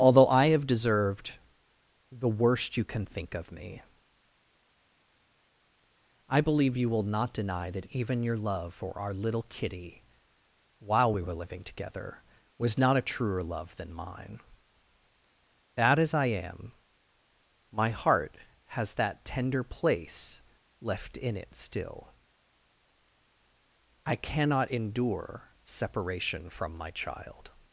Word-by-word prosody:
Although 130 0 +11
I 130 +2 +8
have 155 -2 +5
deserved 110 -6 +2 0.8
the 120 -3 -1
worst 120 +2 +3
you 120 - +1
can 105 -1 -5
think - - -9
of - - -9
me, - - -14 2.4
I 140 +3 +5
believe 145 -4 +3
you 125 -1 +1
will 115 -2 +1
not 105 +4 -2
deny 90 -4 -3
that 95 +3 -9
even 125 -1 -1
your 115 -1 -1
love 95 -5 -4
for 95 +1 -9
our 100 0 -5
little 115 +4 -2
Kitty 90 -6 -9 0.7
(while 110 +2 +4
we 100 -4 -1
were 90 0 -6
living 85 +1 -10
together) - - -10 0.4
was 120 -2 +1
not 130 0 +6
a - - 0
truer 100 -7 -1
love 85 0 -8
than 85 -2 -11
mine. 85 +2 -12 1.3
Bad 140 +3 +6
as 160 -1 +4
I 145 -4 +3
am, 95 -5 -5 1.0
my 110 +1 +2
heart 110 -6 +2 0.4
has - - 0
that - - -2
tender 130 0 -1
place 125 - +1 0.4
left - - -6
in 120 -5 -4
it - - -12
still. - - -5 1.9
I - - +1
cannot 145 -3 +1
endure 115 -2 -3
separation 90 -1 -1
from 80 +1 -7
my 80 -1 -9
child." - - -9
115 Hz, 125 wpm, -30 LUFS, 95-130 Hz, 2.4 s, Although